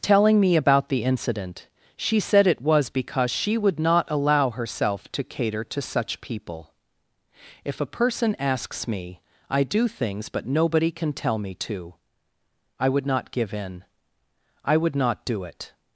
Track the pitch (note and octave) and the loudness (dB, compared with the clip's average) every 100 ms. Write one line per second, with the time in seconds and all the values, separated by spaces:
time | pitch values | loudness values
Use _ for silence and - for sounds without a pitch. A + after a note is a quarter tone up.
0 | - G3+ G#3+ G#3+ F#3+ E3 C#3+ C#3 - C3 | 6 6 6 6 4 4 4 4 2 0
1 | A#2+ B2+ - G#2 F#2 - - _ _ - | 0 0 -2 -4 -6 -12 -20 _ _ -8
2 | - A3 - G3+ F#3+ - C#3+ D3+ C3 C3+ | 0 0 4 4 6 2 2 2 2 -4
3 | B2+ C3+ B2 - G#3 A3+ G3+ D3+ E3 E3+ | -2 -2 -2 -2 -2 0 0 0 2 2
4 | - D3+ C#3+ D3 C3 A2 A2+ - A2+ G2+ | 2 -2 2 2 2 -2 -8 -2 -2 -2
5 | - - C3 - A2+ G#2+ A2 - - C3 | -6 -8 -8 -4 -2 -2 -6 -8 -4 -4
6 | A2+ - - A2 - E2 E2 _ _ _ | -4 -10 -8 -8 -8 -12 -14 _ _ _
7 | _ _ _ _ - - C#3 - C#3+ - | _ _ _ _ -20 -10 -10 -6 -6 -2
8 | A#3+ - A3+ - C#3 B2+ - - - G2+ | -2 0 -2 0 -2 -2 -4 -8 -4 -4
9 | F2+ F#2 _ _ _ C#3 C3+ G3 A#3+ - | -6 -14 _ _ _ 0 2 2 0 -2
10 | A2 G2 - A2+ G#2+ D3 E3 D#3+ E3 E3 | -4 -4 -4 -6 -2 0 2 2 0 -2
11 | D#3 C#3+ C#3 A2 G2+ F#2 - G2 F2 - | -6 -2 -2 -2 -4 -8 -8 -8 -8 -18
12 | _ _ _ _ _ _ _ _ C3 C#3 | _ _ _ _ _ _ _ _ 0 0
13 | C3+ C3 - B2+ G#2+ G#2+ F#2+ F2+ - _ | 0 -2 -2 -4 -2 -4 -8 -10 -16 _
14 | _ _ _ _ _ _ - D#3 E3 C#3+ | _ _ _ _ _ _ 0 2 2 0
15 | B2+ G#2+ - A2 F2 - - _ _ | 0 -2 -4 -4 -6 -12 -18 _ _